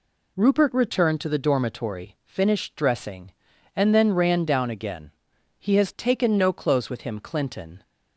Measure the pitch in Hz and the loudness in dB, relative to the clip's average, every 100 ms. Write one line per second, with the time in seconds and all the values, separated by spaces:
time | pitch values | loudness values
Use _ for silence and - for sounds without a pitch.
0 | _ _ _ - 233 277 302 254 240 - | _ _ _ 2 2 4 2 2 0 2
1 | 165 156 151 147 147 139 120 - 110 92 | 0 0 -2 -2 0 0 0 -4 -6 -6
2 | 92 _ _ - 196 208 - - 143 120 | -12 _ _ -2 0 0 -4 -2 -2 0
3 | - 92 90 _ _ _ _ - 208 214 | -6 -12 -18 _ _ _ _ 0 4 4
4 | 220 180 175 175 160 135 123 107 104 85 | 4 2 2 2 2 0 0 -4 -6 -8
5 | 76 _ _ _ _ _ - 196 202 - | -14 _ _ _ _ _ 0 2 2 -2
6 | 247 254 233 208 185 180 - 131 - 123 | -2 0 2 2 0 0 0 0 0 -8
7 | 131 107 - 156 139 - 80 92 _ _ | -6 -8 -6 -4 -4 -6 -12 -16 _ _
8 | _ | _